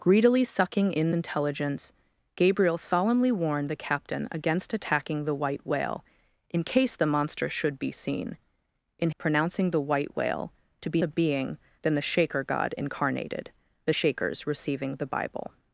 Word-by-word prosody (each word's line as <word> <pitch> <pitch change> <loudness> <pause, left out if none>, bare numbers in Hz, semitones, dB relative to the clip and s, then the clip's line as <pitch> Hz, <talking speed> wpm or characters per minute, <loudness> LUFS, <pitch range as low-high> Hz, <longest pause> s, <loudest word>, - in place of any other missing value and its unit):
Greedily 240 +7 +7
sucking 195 -3 +1
in 160 +1 +2
intelligence, 145 -4 -2 0.4
Gabriel 180 -2 +4
solemnly 235 +10 +3
warned 150 -8 0
the 155 - -3
captain 145 -1 -3
against 165 +5 -1
attacking 150 -7 0
the 150 -1 0
White 140 0 -2
Whale, - - -1 0.5
in 170 -1 0
case 255 +7 +2
the 165 - +3
monster 150 0 0
should 145 -4 -1
be - - -3
seen; - - -5 0.6
in 170 -1 +1
pronouncing 165 +4 +2
the 160 -3 +2
White 145 0 -1
Whale - - -2 0.3
to - - -4
be 165 0 +2
a 175 - +2
being 150 -3 0 0.2
than 155 -1 +2
the 145 - 0
Shaker 155 -5 +2
God - - -1
incarnated; 65 - -3 0.3
the - - +3
Shakers - - +1
receiving 140 -2 -3
the 145 - -4
Bible. - - -5
160 Hz, 155 wpm, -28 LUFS, 145-180 Hz, 0.6 s, Greedily